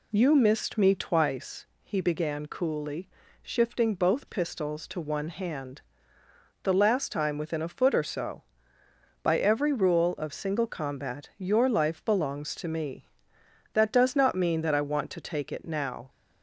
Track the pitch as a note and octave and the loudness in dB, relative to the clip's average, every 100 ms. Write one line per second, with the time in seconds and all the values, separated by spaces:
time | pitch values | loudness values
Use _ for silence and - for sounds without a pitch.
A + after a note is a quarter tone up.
0 | _ G3+ B3+ D4+ A3 A3 - - G3 F#3+ | _ 2 6 6 6 2 -2 2 2 2
1 | - E3 D3 C3+ - - - _ _ G3 | 0 2 2 -2 -10 -16 -20 _ _ -2
2 | F3 D#3 D#3 D3 D3 - E3 D3+ D3 D3+ | 0 0 -2 -2 -8 -4 -4 -2 -4 -6
3 | F#3+ _ _ _ - - A#3 - A3+ G3 | -10 _ _ _ -8 0 0 2 0 2
4 | F3+ C4+ - - E3+ - D3+ D3+ - F3+ | 2 2 -2 -4 -4 -4 -6 -6 -8 -8
5 | D3 D3+ D3+ E3+ F3+ D3 C3 C3 _ _ | -4 -2 -4 -6 -6 -6 -8 -14 _ _
6 | _ _ _ _ _ _ - F#3+ G#3 B3+ | _ _ _ _ _ _ 0 4 4 2
7 | - F#3 D3+ D3 D#3 D#3 E3 - C4 D3+ | -2 -2 -2 -2 -4 -4 -4 0 2 2
8 | D3 C3+ A#2+ D2+ _ _ _ _ _ _ | -2 -6 -6 -8 _ _ _ _ _ _
9 | _ _ - D#3+ G3+ A3+ D4 C4 F#3 E3+ | _ _ 0 2 2 2 0 2 4 4
10 | E3+ - D#3 - G3 G3+ A#3 - D3 C#3+ | 2 0 -8 -6 -4 -2 -2 -2 -4 -4
11 | C3+ C3+ - _ F#3 G#3+ C4 G3+ D#3 E3 | -6 -6 -12 _ 0 2 4 2 0 0
12 | - G#3 C#3+ C#3+ D3 - E3 D#3+ D3+ - | 0 0 0 -4 -8 -6 -4 -2 -4 -6
13 | _ _ _ _ _ _ _ A3 G#3+ B3 | _ _ _ _ _ _ _ 0 2 4
14 | B3+ C#4 C4+ F#3 F3 D#3+ D#3 D3 D3 D3 | 4 4 2 2 0 0 0 0 0 -2
15 | C3+ - - D3+ C3+ D3+ - D#3 C#3 B2 | -4 -10 -6 -6 -4 -8 -6 -4 -4 -6
16 | C3 _ _ _ | -14 _ _ _